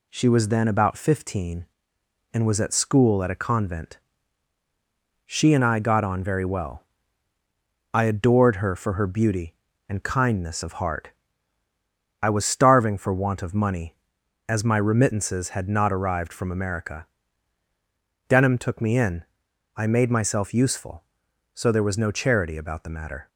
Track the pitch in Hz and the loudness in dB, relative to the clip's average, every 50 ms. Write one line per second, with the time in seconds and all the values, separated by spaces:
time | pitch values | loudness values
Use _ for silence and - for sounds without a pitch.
0 | _ _ - - - 123 117 120 110 101 113 113 113 113 104 110 107 101 - - | _ _ -6 0 2 4 4 4 2 2 0 0 0 0 2 2 0 0 0 -2
1 | - - 151 - - - - 104 90 85 85 87 85 _ _ _ _ _ _ _ | 0 0 0 0 -2 -8 -6 -6 -6 -6 -8 -10 -12 _ _ _ _ _ _ _
2 | _ _ _ _ _ _ - 113 113 110 107 104 104 - - - - _ - 139 | _ _ _ _ _ _ -4 0 0 2 2 0 -2 -2 -2 -4 -2 _ 4 4
3 | 127 113 104 98 92 90 92 _ - - 117 113 104 90 87 80 - _ - _ | 6 6 4 2 0 -4 -4 _ -4 -2 -2 -2 -2 -4 -6 -8 -10 _ -18 _
4 | _ _ _ _ _ _ _ _ _ _ _ _ _ _ _ _ _ _ _ _ | _ _ _ _ _ _ _ _ _ _ _ _ _ _ _ _ _ _ _ _
5 | _ _ _ _ _ _ - - - 156 151 135 127 120 113 110 107 117 110 110 | _ _ _ _ _ _ -4 2 4 4 6 6 4 2 2 2 2 2 2 2
6 | 104 98 92 95 92 101 95 95 92 92 95 92 80 69 62 - _ _ _ _ | 2 0 -2 -4 -2 -2 -2 -2 -2 -2 -2 -4 -6 -8 -10 -14 _ _ _ _
7 | _ _ _ _ _ _ _ _ _ _ _ _ _ _ _ _ _ _ - 113 | _ _ _ _ _ _ _ _ _ _ _ _ _ _ _ _ _ _ -2 0
8 | 113 110 107 101 - 120 120 123 123 123 107 92 104 98 90 - - 110 92 98 | 0 0 -2 2 2 4 6 6 6 4 2 0 -4 -4 -4 -4 -4 -4 -2 -2
9 | 104 92 92 110 113 110 95 90 85 82 _ _ _ _ _ _ _ - 101 95 | -2 -2 0 0 0 0 0 -2 -8 -10 _ _ _ _ _ _ _ -10 -10 -8
10 | _ - - 131 127 123 113 95 85 80 80 - - 82 - - 92 85 76 - | _ -4 -2 0 0 2 0 -2 -4 -6 -8 -8 -10 -10 -8 -6 -4 -4 -4 -6
11 | - - _ _ _ _ _ _ _ _ _ _ _ _ _ _ _ _ _ _ | -10 -14 _ _ _ _ _ _ _ _ _ _ _ _ _ _ _ _ _ _
12 | _ _ _ _ - 107 104 104 - - - _ 139 131 131 127 110 110 101 95 | _ _ _ _ -2 0 0 0 -2 -4 0 _ 6 6 8 6 4 0 -4 -4
13 | - 101 95 92 98 98 98 - 98 85 92 104 104 101 95 85 82 80 _ _ | -4 -4 -4 -2 -2 -4 -4 -6 -8 -4 -2 -2 -2 -2 -2 -6 -8 -12 _ _
14 | _ _ _ _ _ _ _ _ _ - 113 107 104 117 110 107 101 107 107 117 | _ _ _ _ _ _ _ _ _ -4 -4 -2 0 0 0 2 2 2 4 4
15 | 131 - - 107 - - 98 92 90 - - 101 92 98 104 107 104 101 98 95 | 4 2 2 -4 -6 -4 -6 -6 -6 -6 -6 -6 -4 -2 0 0 0 0 0 -2
16 | 95 95 90 87 87 82 - - 101 92 87 92 95 92 90 80 - - 73 78 | -2 -2 -2 -4 -6 -8 -8 -8 -6 -6 -4 -4 -6 -6 -6 -8 -8 -10 -14 -14
17 | 82 _ _ _ _ _ _ _ _ _ _ _ _ _ _ _ _ _ _ _ | -16 _ _ _ _ _ _ _ _ _ _ _ _ _ _ _ _ _ _ _
18 | _ _ _ _ _ _ 131 127 139 131 127 120 - 127 113 - 113 107 113 131 | _ _ _ _ _ _ 4 6 6 4 2 0 -2 -6 -6 -4 -2 0 0 2
19 | 120 95 85 85 - _ _ _ _ _ _ _ _ _ _ - 110 110 113 120 | 0 0 -2 -6 -10 _ _ _ _ _ _ _ _ _ _ -4 -2 0 2 2
20 | 127 120 120 113 107 - - 107 98 - - 117 131 127 - - - 110 82 - | 2 2 2 0 0 0 -2 -4 -4 -2 0 0 2 0 0 -6 -10 -16 -16 -18
21 | _ _ _ _ _ _ _ _ _ _ _ - - 120 110 110 104 104 95 110 | _ _ _ _ _ _ _ _ _ _ _ -2 0 2 2 2 2 0 0 0
22 | 113 107 101 - - 131 123 104 87 80 78 78 78 80 78 82 _ 85 80 80 | -2 -2 -2 -2 0 0 2 2 0 -2 -6 -10 -8 -10 -10 -10 _ -10 -10 -10
23 | 78 71 69 67 - _ _ | -10 -10 -12 -12 -14 _ _